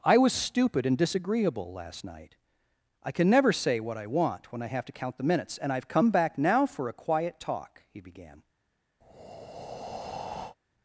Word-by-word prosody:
"I 225 - +8
was 255 -1 +6
stupid 245 - +1
and 130 -1 +2
disagreeable 175 - -1
last 90 +1 -12
night. 80 -5 -16 0.7
I 135 - -5
can 170 +7 +3
never 255 -2 +7
say 115 - 0
what 115 0 -7
I 105 -1 -10
want 160 +7 -2
when 120 0 -8
I 120 - -6
have 125 0 -5
to - - -14
count 130 -1 -8
the 130 - -10
minutes, 170 +4 0
and 140 - -4
I've 130 -1 -4
come 230 +8 +4
back 170 -7 +2
now 250 - +4
for 145 - -6
a - - -10
quiet 165 +2 -2
talk," - - -8
he 105 - -17
began. 85 -5 -21
140 Hz, 175 wpm, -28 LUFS, 110-180 Hz, 0.7 s, I